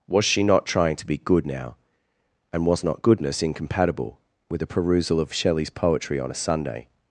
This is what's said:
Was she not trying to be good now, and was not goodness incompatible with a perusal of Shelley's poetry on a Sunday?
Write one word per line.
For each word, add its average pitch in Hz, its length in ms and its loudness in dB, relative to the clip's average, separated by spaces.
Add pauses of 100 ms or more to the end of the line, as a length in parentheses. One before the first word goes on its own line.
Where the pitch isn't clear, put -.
Was 98 180 2
she - 180 0
not 101 220 4
trying 82 320 0
to - 80 -16
be 73 120 -2
good 82 300 2
now, 65 320 -8 (760)
and 85 120 -2
was 85 180 2
not 85 220 -4
goodness 78 400 2
incompatible 78 760 -2 (300)
with 82 140 -4
a 78 40 -4
perusal 87 520 0
of 78 140 -4
Shelley's 80 380 -2
poetry 80 480 -2
on 64 120 -6
a 64 40 -10
Sunday? 67 540 -4 (220)